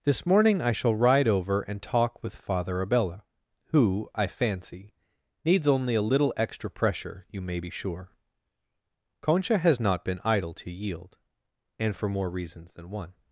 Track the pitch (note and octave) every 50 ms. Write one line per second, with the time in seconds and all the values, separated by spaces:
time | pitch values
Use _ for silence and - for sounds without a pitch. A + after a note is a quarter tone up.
0 | _ D3 C3+ - - F3 F#3 G#3 G#3+ A3 G#3 F3+ A#2+ A#2+ G#2+ - - A#2+ A2 G#2+
1 | A#2+ B2 C3+ C#3 C#3 A#2 G2+ F#2+ F2+ F#2+ G2 G2+ - - G#2 G2+ - - - A#2+
2 | A#2 A#2 _ - - A2+ - - _ - F#2+ F2+ F2 F#2 F2+ F#2 F#2+ G2+ B2 B2
3 | G#2 F2 E2+ G2 _ _ _ _ _ _ _ _ _ _ - D#3 B2 G2 F#2+ G2+
4 | A2 - - A2 G#2 - - - B2+ A2 G2 F2+ - - - F#2 G2+ G#2 _ _
5 | _ _ _ _ _ _ _ _ _ D#3+ F#3 F#3+ D3 C#3+ C#3 C3 C3 B2 A#2 A2
6 | G#2 A2 C3 C#3 D3 C3 - - A2+ - - - - G2+ _ - A#2 G#2 F#2+ -
7 | - E2+ - G2 - _ - G2 F#2 F2+ F2+ F2 E2+ F2 - - - G2 E2+ F2
8 | F#2 _ _ _ _ _ _ _ _ _ _ _ _ _ _ _ _ _ _ _
9 | _ _ _ _ - - E3 F#3+ F#3 - A#3 F#3 D#3 F3 C#3+ - A2+ G2+ F#2 F2
10 | _ G2 F#2 F2+ - A2 A2+ G#2 F2 E2 E2 - - F2 F2 F#2 G#2 G#2 F2 -
11 | - - _ _ _ _ _ _ _ _ _ _ _ _ _ - A#2 A2 G2 -
12 | - G2+ G2+ G2 F#2+ F2+ F2 F#2 F2+ E2 - E2+ E2+ E2 _ - E2+ F2 G2+ G#2
13 | F2 E2+ F2+ _ _ _